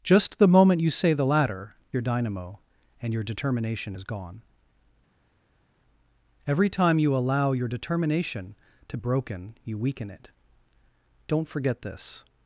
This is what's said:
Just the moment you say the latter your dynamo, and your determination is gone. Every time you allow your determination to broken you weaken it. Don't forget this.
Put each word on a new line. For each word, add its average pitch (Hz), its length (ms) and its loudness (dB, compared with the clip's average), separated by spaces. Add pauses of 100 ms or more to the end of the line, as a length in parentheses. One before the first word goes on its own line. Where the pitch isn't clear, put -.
Just - 360 2
the 202 80 8
moment 185 340 8
you 165 80 4
say 160 240 2
the 139 120 2
latter 120 500 0 (180)
your 127 80 -2
dynamo, 107 600 -4 (420)
and 113 100 -4
your 113 120 -2
determination 113 720 -4
is 92 100 -12
gone. 95 380 -10 (2000)
Every 165 220 2
time 175 300 2
you 147 180 2
allow 135 360 0
your 123 160 -2
determination 151 840 -4 (340)
to 131 100 -8
broken 110 600 -4 (100)
you 110 120 -6
weaken 117 320 -4
it. - 200 -18 (1000)
Don't 156 200 0
forget 131 340 -2
this. - 420 -12 (220)